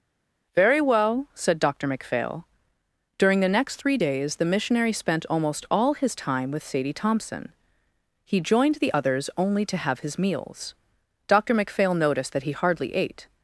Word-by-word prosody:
"Very 300 +2 +6
well," 240 +1 +2
said 175 -4 0
Doctor 145 -2 0
Macphail. 130 +4 -4 0.7
During 195 0 +5
the 190 +2 +2
next 255 +5 0
three 280 -1 0
days 145 - -1
the 170 - 0
missionary 220 +5 +1
spent 165 -5 -2
almost 155 -2 -2
all 265 +7 +3
his 260 -5 -2
time 130 0 -3
with 155 +1 -6
Sadie 140 +1 -4
Thompson. 215 +5 -3 0.7
He 195 -2 -1
joined 250 - +3
the 295 -2 -1
others 135 -2 -1
only 205 +4 +1
to 190 - -3
have 135 -6 -3
his 150 +1 -7
meals. 190 +1 -4 0.5
Doctor 210 +4 +4
Macphail 200 -3 +1
noticed 145 -5 0
that 140 - -3
he 145 - -4
hardly 175 +3 -1
ate. - - -4
180 Hz, 160 wpm, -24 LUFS, 145-220 Hz, 0.7 s, Very